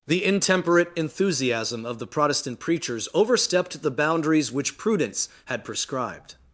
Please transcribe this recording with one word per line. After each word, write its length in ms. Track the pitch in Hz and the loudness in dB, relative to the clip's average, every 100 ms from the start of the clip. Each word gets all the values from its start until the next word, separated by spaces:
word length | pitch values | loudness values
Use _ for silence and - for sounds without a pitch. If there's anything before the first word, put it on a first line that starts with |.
| - | 0
The 180 | 175 | 0
intemperate 640 | 190 196 - 185 165 175 170 | 2 0 2 2 4 4 4
enthusiasm 880 | 170 156 - 196 139 131 113 110 117 | -2 -6 0 0 0 0 -2 -4 -6
of 140 | 117 113 | -8 -10
the 80 | 120 | -6
Protestant 520 | 156 147 139 135 120 | 0 2 0 -4 -8
preachers 480 | - 165 - 117 - | -2 -2 -2 -6 -2
overstepped 720 | 165 220 240 - 180 180 156 | 2 4 4 4 2 0 -4
the 80 | 160 | -4
boundaries 600 | 127 151 165 151 156 123 | 0 0 2 4 2 2
which 260 | 127 143 - | -4 -4 -2
prudence 520 | 214 202 117 - - - - | 0 0 0 -2 -6 -8 -8
had 200 | 123 107 | -8 -6
prescribed. 720 | 107 - 131 113 80 - - _ | -8 -4 -4 -4 -8 -18 -20 _